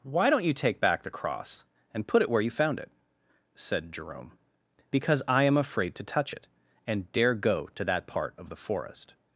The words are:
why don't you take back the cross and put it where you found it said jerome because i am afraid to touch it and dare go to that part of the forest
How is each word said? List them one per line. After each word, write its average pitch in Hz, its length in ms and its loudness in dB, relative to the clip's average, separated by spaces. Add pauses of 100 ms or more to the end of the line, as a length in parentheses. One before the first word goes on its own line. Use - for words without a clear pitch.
why 170 260 2
don't 269 140 4
you 160 100 2
take 123 260 0
back 87 240 4
the - 60 -6
cross - 560 -6 (280)
and 107 140 -4
put 233 140 6
it 175 80 2
where 113 120 4
you 113 80 0
found 151 300 0
it - 120 -12 (640)
said 82 360 -4
jerome 73 460 -12 (540)
because 139 360 2
i 131 160 4
am 143 140 4
afraid 101 400 -2
to - 60 -10
touch - 300 -4
it - 160 -14 (400)
and 101 260 -4
dare 120 220 2
go 98 400 0
to 101 100 -4
that 90 220 -2
part 76 300 -4
of 87 120 -16
the 82 80 -12
forest - 580 -8 (200)